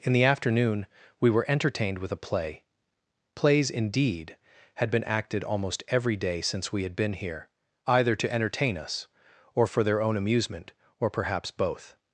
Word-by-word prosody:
In 130 - +2
the 125 0 +6
afternoon 120 -6 +3 0.3
we 120 - +6
were 115 +1 +3
entertained 140 - +1
with 95 -1 -7
a - - -3
play. - - -5 0.7
Plays, 145 -2 +5
indeed, 110 - -1 0.4
had 120 - 0
been 115 0 +2
acted 110 -2 -2
almost 100 -3 -3
every 125 -3 +2
day 90 -4 -3
since 95 +3 -2
we 100 -2 -1
had 90 -1 -7
been 105 0 0
here, 85 -5 -8 0.4
either 125 -2 +5
to 120 - -2
entertain 110 -4 0
us, - - -6 0.5
or 120 -2 +4
for 115 - +1
their 105 0 +2
own 110 0 +1
amusement, 110 +3 -1 0.3
or - - +2
perhaps - - -3
both. - - -4
110 Hz, 170 wpm, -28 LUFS, 100-120 Hz, 0.7 s, the